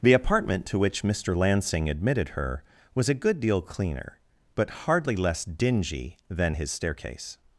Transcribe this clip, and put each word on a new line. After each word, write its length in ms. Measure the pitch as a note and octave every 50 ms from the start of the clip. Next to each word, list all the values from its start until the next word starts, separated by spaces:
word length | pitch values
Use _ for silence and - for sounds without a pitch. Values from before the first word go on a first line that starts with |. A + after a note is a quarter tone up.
| -
The 100 | A#2+ B2+
apartment 520 | B2+ - - G3+ A3 - - F#2+ F#2 -
to 120 | - - F#2+
which 240 | G2+ G2+ - - -
Mister 320 | G2+ G#2+ - - - F2+
Lansing 520 | F2 F#2 G2 G2 G2+ G2 - - D#2+ D#2+
admitted 420 | D#2 D2+ D2+ F#2 B2 C#3+ A#2 D#2+ -
her 340 | - - C#2 C2 B1+ C2+ - _ _ _ _ _ _
was 120 | C3 A#2+
a 60 | C3+ C#3+
good 260 | C3 - G#3+ G#3+ D3+
deal 220 | A2+ A2 G#2 F#2
cleaner, 560 | F2 - - - G2+ F2 C#2+ C2 - - - _ _ _ _ _ _ _ _
but 160 | - G#2+ - - - -
hardly 300 | - D#3+ F3 D3 C#3+ A2
less 300 | F#2+ F#2 F2 D#2+ - -
dingy, 720 | F#2+ D#2+ D#2 A#2 B2 B2 A2 E2+ - D#2+ C2 B1 B1 - _ _
than 280 | _ F#2 D#2+ F2+ E2 D2+
his 180 | D#2 D2+ C#2+
staircase. 680 | - - - E2 C#2 - - - - - - - - _ _ - _